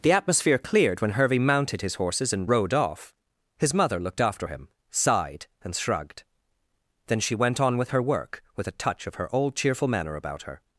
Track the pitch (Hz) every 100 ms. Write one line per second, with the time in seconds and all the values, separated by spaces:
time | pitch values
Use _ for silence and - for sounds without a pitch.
0 | 151 190 - 175 160 131 - 214 131 90
1 | 104 107 135 127 131 143 139 92 95 -
2 | 90 - 131 101 90 120 95 131 98 76
3 | - _ _ _ _ _ 151 180 165 92
4 | 87 - 113 - 87 67 69 _ _ -
5 | 147 107 73 73 - _ 95 87 - 92
6 | 73 - _ _ _ _ _ _ _ _
7 | - 110 - 110 120 123 131 123 123 131
8 | 127 117 - - _ - 101 - 117 87
9 | - - 90 127 139 - 139 127 135 107
10 | 78 76 73 73 - 69 _